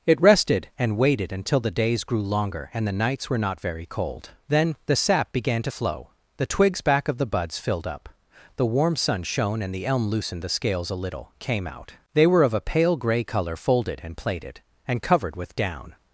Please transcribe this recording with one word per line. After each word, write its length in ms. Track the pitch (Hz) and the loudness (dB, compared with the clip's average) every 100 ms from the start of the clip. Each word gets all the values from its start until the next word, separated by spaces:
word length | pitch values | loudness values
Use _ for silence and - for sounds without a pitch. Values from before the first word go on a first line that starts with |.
| - | 4
It 120 | 147 | 6
rested 500 | 180 208 - 101 - - | 8 6 4 -2 -2 -2
and 180 | 120 104 | -2 2
waited 340 | 135 123 90 | 2 2 -2
until 280 | 95 - 139 | -6 -2 0
the 100 | 110 | 0
days 340 | 90 113 117 | -2 0 -2
grew 200 | - 113 | -2 -2
longer 480 | 98 104 101 85 67 | 0 -2 -2 -6 -8
and 140 | 120 107 | -4 -2
the 40 | |
nights 380 | 98 117 135 - | 0 -2 -4 -4
were 80 | 123 | -2
not 220 | 104 92 | -2 -4
very 260 | 92 82 | -6 -6
cold. 460 | 82 - 82 64 - - - | -8 -4 -4 -6 -14 -20 -2
Then 280 | 151 165 151 - | 0 0 -4 -2
the 80 | |
sap 360 | 143 - 175 - | 0 2 0 0
began 300 | 127 127 117 | -4 -2 -2
to 100 | 123 | -4
flow. 420 | - 107 78 - _ _ _ | -4 -4 -4 -12 _ _ _
The 100 | 139 | -4
twigs 340 | - 196 180 | 2 2 2
back 280 | - 139 - | 2 2 2
of 80 | 127 | -2
the 100 | 123 | -2
buds 320 | 98 85 - | -2 -4 -6
filled 280 | - 90 80 | -4 -4 -4
up. 220 | 71 - _ _ - - | -10 -14 _ _ -20 -16
The 120 | - 120 | -2 2
warm 280 | 123 165 | 2 2
sun 300 | 170 - 101 | 0 0 -2
shone 360 | 87 - 104 110 | -2 -2 0 0
and 140 | 95 | -2
the 120 | 92 95 | -4 0
elm 200 | 135 107 | 0 2
loosened 360 | 107 - 87 | 0 -2 -6
the 60 | 87 | -4
scales 420 | - 113 92 87 | -2 0 -2 -2
a 40 | |
little, 380 | 92 92 73 - _ | -4 -4 -6 -12 _
came 260 | - 110 | -4 -4
out. 300 | 87 92 - - _ | -4 -10 -16 -20 _
They 140 | 151 160 | 4 6
were 160 | 180 | 6
of 100 | 135 | 4
a 80 | 107 | 2
pale 360 | - 160 170 160 | 0 2 2 2
gray 260 | 117 117 | 0 0
color, 320 | 113 110 85 | 0 -2 -2
folded 460 | 82 - 123 101 76 | -2 2 2 2 -6
and 140 | 82 85 | -10 -6
plaited, 440 | 113 90 67 - _ _ | -4 -4 -8 -16 _ _
and 180 | - 120 | -4 -4
covered 340 | - 175 92 87 | 4 4 4 -6
with 180 | 90 | -8
down. 400 | - 98 73 - - _ | -4 -4 -4 -14 -20 _